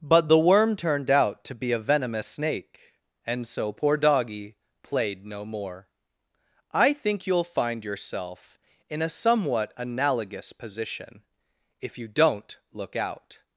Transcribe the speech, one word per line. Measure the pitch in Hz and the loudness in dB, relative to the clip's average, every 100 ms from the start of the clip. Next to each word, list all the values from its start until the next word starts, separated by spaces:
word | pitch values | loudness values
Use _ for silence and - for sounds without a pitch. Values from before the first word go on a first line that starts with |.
But | 143 165 156 | 6 4 8
the | 160 | 6
worm | 165 196 220 208 | 8 6 4 0
turned | 170 143 135 | -2 -2 2
out | 139 110 - | 4 4 -2
to | - 120 | -12 -6
be | 123 | -2
a | 117 | -2
venomous | 110 147 123 113 | 2 0 0 -4
snake, | - - 156 110 - - - _ _ _ - | -6 -4 -4 -4 -8 -20 -20 _ _ _ -6
and | 123 117 | -6 -4
so | - 107 | -4 -4
poor | 104 147 151 | 0 0 4
doggy | 151 139 120 104 104 _ _ _ | 4 2 0 -8 -12 _ _ _
played | - 139 110 95 104 | -4 -2 -2 -4 -10
no | 104 | -10
more. | 104 107 98 90 101 _ _ _ _ _ _ _ _ | -8 -8 -8 -10 _ _ _ _ _ _ _ _ _
I | 160 247 | 2 2
think | 294 208 208 - | 2 -4 -4 0
you'll | 180 | -2
find | 170 - 120 117 | 0 -2 -2 -4
yourself | 104 101 - 101 90 90 - _ _ _ _ | -8 -6 -6 -6 -8 -12 -20 _ _ _ _
in | 156 | -6
a | 160 | -4
somewhat | - 226 233 165 117 107 - | 0 0 2 0 0 -2 -6
analogous | 123 120 143 123 104 95 - | -6 -2 0 0 -4 -8 -10
position | - 113 101 110 - - 104 _ _ _ _ _ _ | -10 -10 -8 -8 -8 -14 -18 _ _ _ _ _ _
if | 123 - | -12 -10
you | 113 | -4
don't | 123 156 107 - - _ | 4 4 2 -10 -20 _
look | 104 98 | -10 -6
out." | 117 101 - _ - _ | -4 -4 -6 _ -20 _